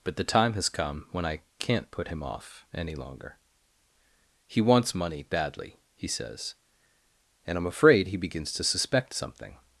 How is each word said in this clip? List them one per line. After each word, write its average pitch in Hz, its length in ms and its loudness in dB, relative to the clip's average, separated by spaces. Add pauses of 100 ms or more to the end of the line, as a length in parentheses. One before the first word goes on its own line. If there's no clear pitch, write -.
But 92 120 -4
the 98 80 -2
time 113 300 4
has 98 160 -2
come 76 420 -4
when 87 140 -2
I 78 160 -4 (180)
can't - 320 -2
put - 160 -6
him 78 160 -6
off - 500 -10
any 80 220 -6
longer. 65 420 -12 (1080)
He - 120 2
wants 120 360 6
money 82 340 -4
badly, 78 480 -2 (180)
he - 120 -8
says; - 480 -8 (920)
and 87 100 -4
I'm 87 120 0
afraid 98 400 6
he 95 100 -4
begins 82 360 -6
to - 100 -4
suspect - 500 0
something. - 440 -10 (240)